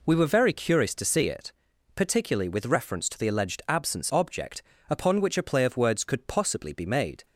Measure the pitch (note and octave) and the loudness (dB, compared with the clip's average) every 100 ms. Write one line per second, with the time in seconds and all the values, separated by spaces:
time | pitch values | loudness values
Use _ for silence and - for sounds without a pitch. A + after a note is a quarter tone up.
0 | - E3 D#3 G#3 B3 - - E3 G#2+ - | 2 2 6 6 4 2 2 4 4 -2
1 | - D#3+ G2+ - - _ _ _ _ - | 0 2 0 -4 -12 _ _ _ _ -4
2 | F#3+ A#3 A3 G#2+ F2+ G2+ A#2+ C#3 - F2+ | 0 0 0 -2 0 -2 0 -2 0 -6
3 | - - A2 G#2 F#2+ - - D#3+ - F2+ | -6 -2 -2 0 -2 -4 -4 -4 -4 -6
4 | - D3+ F3+ - C#2+ - _ _ - D3+ | 0 0 0 -6 -10 -12 _ _ -6 -2
5 | F#3 G3+ F#3+ - - C#3 B2+ B2+ A#2 A2 | 2 2 0 -2 0 0 2 2 0 0
6 | - C3+ - - G3+ - D2+ C#2+ F2 C3 | -2 -4 -2 -2 -2 -4 -8 -8 -2 -2
7 | F#2 - - | -2 -8 -20